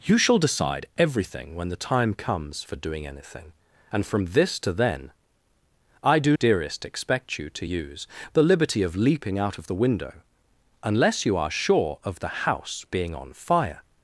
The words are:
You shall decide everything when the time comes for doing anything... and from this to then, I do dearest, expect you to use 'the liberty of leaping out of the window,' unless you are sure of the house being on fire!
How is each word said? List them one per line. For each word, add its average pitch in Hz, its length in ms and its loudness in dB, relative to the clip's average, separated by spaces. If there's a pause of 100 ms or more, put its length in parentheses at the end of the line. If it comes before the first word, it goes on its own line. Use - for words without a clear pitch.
You 214 140 6
shall 233 220 6
decide 69 480 0 (100)
everything 95 560 0
when 87 160 -4
the 90 60 -4
time 120 400 0
comes 78 480 -6
for - 120 -10
doing 76 300 -6
anything... 71 480 -16 (380)
and 107 120 -2
from 101 220 0
this 135 360 2
to 92 120 -2
then, 85 380 -2 (920)
I 147 140 6
do 147 200 4
dearest, 92 480 2
expect - 540 -6
you 73 100 -8
to - 160 -10
use 80 420 -6 (280)
'the 156 100 6
liberty 160 400 2
of 87 140 -2
leaping 110 420 2
out 101 180 -2
of - 100 -16
the 95 60 -6
window,' 92 480 -2 (640)
unless 131 420 2
you 98 120 2
are 76 120 -2
sure 87 540 0
of 98 160 -6
the - 80 -6
house - 640 -4
being 85 240 -4
on 65 160 -14
fire! 143 540 -2 (180)